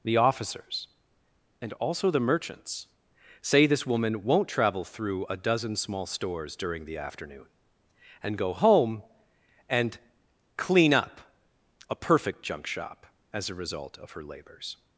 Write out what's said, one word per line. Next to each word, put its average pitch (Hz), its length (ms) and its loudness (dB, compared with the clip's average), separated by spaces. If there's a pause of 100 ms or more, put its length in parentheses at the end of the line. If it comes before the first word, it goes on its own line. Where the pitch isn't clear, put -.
The 113 140 2
officers, - 680 0 (720)
and 113 120 -8
also 170 380 0
the 151 80 2
merchants, - 680 -2 (540)
say 147 260 6
this 143 180 2
woman 113 380 0
won't 156 260 2
travel 98 360 2
through 98 420 -4
a 95 100 -4
dozen 113 380 -2
small 95 320 -4
stores 85 500 -6
during 82 280 -6
the 80 120 -8
afternoon, 71 520 -12 (760)
and 104 140 -4
go 95 160 -2
home 117 500 4 (680)
and 120 300 0 (580)
"clean 170 360 6
up" - 280 0 (680)
a - 60 -4
perfect - 480 0
junk 73 240 -8
shop - 400 -10 (240)
as 104 180 -6
a 98 60 -8
result 80 420 -8
of - 160 -18
her 82 100 -12
labors. - 540 -16 (220)